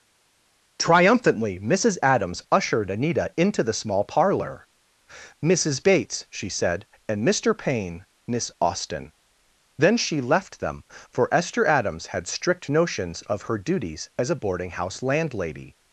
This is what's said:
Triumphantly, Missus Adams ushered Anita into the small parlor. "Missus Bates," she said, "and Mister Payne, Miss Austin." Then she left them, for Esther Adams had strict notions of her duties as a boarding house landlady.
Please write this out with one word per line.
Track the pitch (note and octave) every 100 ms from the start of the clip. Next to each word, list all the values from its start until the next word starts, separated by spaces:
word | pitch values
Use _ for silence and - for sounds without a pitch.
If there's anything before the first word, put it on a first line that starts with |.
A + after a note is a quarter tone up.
| _ _ _ _ _ _ _ -
Triumphantly, | - E3+ F3+ B3 E3+ G#2 A2 F2+
Missus | G#2+ F#3 A#3+ F3+
Adams | C3+ B2+ F2+ F2+ -
ushered | F3+ - B2+ G2
Anita | G2+ D3+ A#2+ E2+ -
into | F#3 -
the | A2
small | G#2+ G#2+ G2
parlor. | G#2 D3+ F#3 D3 - C3+ _ _ _ _ _ - - _
"Missus | D3+ F3+ D#3+ C3+
Bates," | F#3+ F3+ G2+ - -
she | - G2
said, | - G2 F2+ - _ -
"and | G#2
Mister | C3 G#3 A#3+
Payne, | G#3+ - B2 F#2 E2+ - _ -
Miss | A#2+ - _
Austin." | E2+ F2+ - D2+ C2 _ _ _ _ _ _ -
Then | D#3+ A#3
she | - D#3
left | B2 E3+ - -
them, | E2+ D2 _ - -
for | - A#2+
Esther | D3 F3 - G#3+
Adams | D3 G2 E2 -
had | F#2+ E2+
strict | - - F3 -
notions | D3 E3+ - F2+ E2+ -
of | G#2+
her | - A2
duties | G2 F#3 F#2 D#2 - -
as | B2+
a | E3
boarding | G#2 F2+ F2+
house | F2+ F2+ -
landlady. | C3 D3 E3 G#2 E2+ D2 C2 _ _